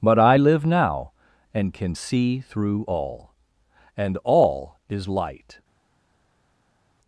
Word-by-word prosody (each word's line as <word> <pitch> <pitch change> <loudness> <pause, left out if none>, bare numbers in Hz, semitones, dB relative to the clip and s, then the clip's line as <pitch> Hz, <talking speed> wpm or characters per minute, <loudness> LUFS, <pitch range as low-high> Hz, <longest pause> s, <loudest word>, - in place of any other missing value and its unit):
But 115 +1 +5
I 120 +4 +8
live 150 +2 +4
now 165 - +1 0.4
and 100 -4 -2
can 90 -3 -6
see 125 - -2
through 105 -3 -4
all, 85 - -7 0.6
and 100 -2 -3
all 70 -1 +2
is 100 -2 -7
light. 95 0 -7
105 Hz, 110 wpm, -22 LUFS, 95-125 Hz, 0.6 s, I